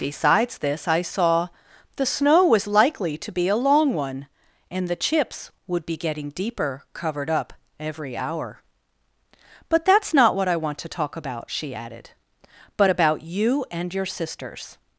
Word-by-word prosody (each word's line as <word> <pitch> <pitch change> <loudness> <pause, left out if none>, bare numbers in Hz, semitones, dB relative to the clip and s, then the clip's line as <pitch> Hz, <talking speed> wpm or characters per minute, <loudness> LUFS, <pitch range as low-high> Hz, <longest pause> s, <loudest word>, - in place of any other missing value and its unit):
Besides 150 - +2
this, 145 +2 -3
I 165 +1 +2
saw 170 -1 +1 0.5
the 270 - 0
snow 295 +7 +5
was 225 - +4
likely 205 - +2
to - - -8
be 180 0 0
a 200 - +2
long 280 +3 +4
one, 135 -2 -4 0.5
and 185 0 -3
the 175 - -1
chips 300 - -1 0.2
would 175 -3 -3
be 165 - -4
getting 150 -3 -5
deeper 150 - -4
covered 150 -3 -4
up 160 - -1 0.3
every 155 -4 -7
hour. 160 0 -6 1.1
But 330 0 +2
that's 405 +2 +5
not 255 -10 +6
what 195 -1 0
I 175 -1 +2
want 155 -2 -4
to 165 - -8
talk 150 -4 -4
about," 125 -8 -8
she 140 -5 -4
added, 115 +1 -11 0.7
"but 200 -2 +6
about 160 -4 +2
you 220 - 0
and 175 +1 -5
your 195 0 -2
sisters. 165 -3 -8
175 Hz, 165 wpm, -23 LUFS, 155-215 Hz, 1.1 s, not